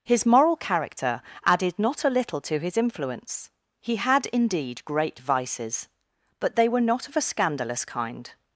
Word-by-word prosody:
His 240 -2 +3
moral 275 +8 +7
character - - -2 0.2
added 180 -1 +3
not 230 +9 0
a 285 - +5
little 250 - -1
to 155 +1 -2
his 175 +6 -5
influence. 155 - -3 0.3
He 235 +2 -2
had 260 +5 +3
indeed 180 - -1
great 155 -3 -2
vices; 125 -3 -2 0.5
but - - -2
they 230 0 +5
were 245 +1 +2
not 235 +3 +1
of 285 - -19
a 310 - +3
scandalous 140 - -1
kind. 120 0 -7
185 Hz, 160 wpm, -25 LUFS, -, 0.5 s, moral